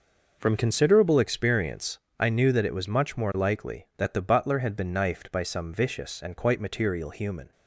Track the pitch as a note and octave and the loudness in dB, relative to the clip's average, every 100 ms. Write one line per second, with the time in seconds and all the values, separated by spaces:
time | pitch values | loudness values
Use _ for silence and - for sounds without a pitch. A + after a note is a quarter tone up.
0 | _ _ _ _ A2 A2 A#2 - D3+ G#3 | _ _ _ _ -2 0 0 2 6 6
1 | F3+ D3 G#2 - A#2 A#2 D#2+ A1 - - | 6 4 2 0 0 0 -2 -6 -10 -10
2 | _ _ A2+ A2+ C3 A#2+ G#2 F#2 F#2 A2+ | _ _ 0 4 4 4 0 -2 -2 -2
3 | C#3+ - G#2+ F#2+ F#2+ G#2+ - - _ - | -2 -2 -2 0 0 0 -4 -10 _ -4
4 | G2+ G2+ F#2+ B2 C3+ C#3 B2 G#2 F#2 F#2 | -2 -2 2 2 2 -2 -2 -4 -2 0
5 | G2 E2 - F#2 F2 F#2 E2+ F2+ C3 - | -2 -2 -6 -4 -4 -6 -6 -2 -2 -2
6 | C2 - F2 - A#2+ A#2 G#2 - G#2+ E2+ | -10 -10 -10 -2 0 0 -4 -2 0 0
7 | D2+ - G#2 F2 C#2 _ | -6 -6 -6 -6 -12 _